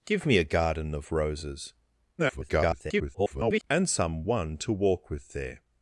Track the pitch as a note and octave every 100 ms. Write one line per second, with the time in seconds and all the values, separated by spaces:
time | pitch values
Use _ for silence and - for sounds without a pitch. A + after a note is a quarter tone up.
0 | - G#3 D#3 G#2 D#2+ E2+ E2 D#2 D#2 D2+
1 | - D#2+ D2+ D2 D2 C#2 - _ _ _
2 | _ - E3+ - - D#2 E2 E2 - G#3
3 | C#2 - G2 - A3+ G#3+ - D#3 F#3 -
4 | E2+ D#2+ D#2+ A#2 D#2 D2+ - G2+ G2 F2+
5 | - D2 - C#2+ C2 B1 _ _